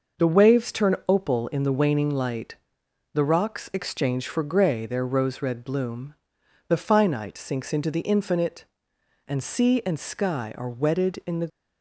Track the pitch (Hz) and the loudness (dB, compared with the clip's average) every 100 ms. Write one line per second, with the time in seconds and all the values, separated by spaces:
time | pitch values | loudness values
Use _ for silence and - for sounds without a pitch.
0 | _ _ 165 170 214 240 - - 202 190 | _ _ 2 6 8 6 2 0 2 2
1 | - 190 170 120 117 143 139 131 147 147 | 2 0 2 -2 0 -2 0 2 2 2
2 | 147 139 127 117 - - _ _ _ _ | 0 0 -2 -4 -10 -18 _ _ _ _
3 | _ 147 143 165 214 - - 190 - - | _ -2 2 2 0 -6 -8 -8 -8 -2
4 | 135 127 - - 147 180 185 113 113 123 | -2 -2 -4 -6 -2 2 2 0 -4 -4
5 | 127 135 131 123 131 120 123 139 123 117 | 0 0 0 -2 -6 -6 -6 -4 -4 -6
6 | 139 - _ _ _ _ _ 170 - 214 | -12 -18 _ _ _ _ _ -2 4 4
7 | 208 120 104 - - 131 - 151 151 156 | 4 0 -6 -12 -8 -6 -2 -2 -2 -4
8 | - 208 - 175 170 - _ _ _ _ | 0 0 2 0 -2 -6 _ _ _ _
9 | _ _ - 139 - - 247 254 190 156 | _ _ -6 -4 -4 0 2 2 0 -6
10 | - - 196 143 110 - 123 117 151 165 | -8 -4 -4 -2 -6 -8 -10 -2 0 2
11 | 185 180 - 170 165 _ _ _ | 0 -2 -6 -4 -6 _ _ _